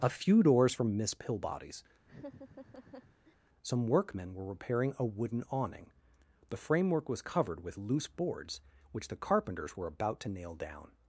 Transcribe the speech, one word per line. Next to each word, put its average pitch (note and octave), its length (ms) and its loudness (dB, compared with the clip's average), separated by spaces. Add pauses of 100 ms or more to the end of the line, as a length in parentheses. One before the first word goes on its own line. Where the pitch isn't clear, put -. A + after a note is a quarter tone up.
A B2 60 4
few G#3+ 320 6
doors B2+ 320 8
from A2 260 2
Miss G#2+ 160 0
Pillbody's, - 680 -6 (1800)
some B2 240 0
workmen A2+ 460 0
were F#2+ 100 -10
repairing A#2+ 560 -2
a B2+ 60 2
wooden A2+ 440 -2
awning. F#2 440 -6 (560)
The - 80 -4
framework E3+ 500 2
was A#2+ 140 -4
covered F2 420 -2
with F2 140 -8
loose A#2 320 -2
boards, D3 500 -6 (320)
which - 160 -8
the - 80 -8
carpenters E2+ 600 -2
were F2+ 100 -4
about G#2+ 340 -4
to - 80 -6
nail F2 280 -8
down. D2+ 380 -12 (160)